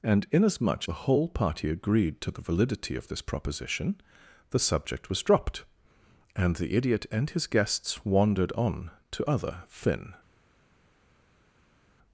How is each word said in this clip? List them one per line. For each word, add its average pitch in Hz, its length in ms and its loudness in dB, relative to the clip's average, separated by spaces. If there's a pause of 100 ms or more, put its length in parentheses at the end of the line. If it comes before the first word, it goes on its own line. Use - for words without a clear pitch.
And 104 280 4
inasmuch 151 560 2
the - 180 -6
whole 143 280 2
party 82 400 -2
agreed 87 520 0
to 92 100 -6
the - 100 -12
validity 98 540 0
of - 140 -8
this - 120 -8
proposition, - 800 -6 (500)
the 123 80 0
subject - 500 -2
was - 140 -4
dropped, - 420 2 (720)
and 87 200 2
the 90 180 -2
Idiot 120 360 0
and 117 180 -2
his - 180 -4
guests - 580 -2
wandered 95 480 4
on 87 380 -4 (200)
to - 180 -4
other 98 380 -2
thin - 480 -4 (2000)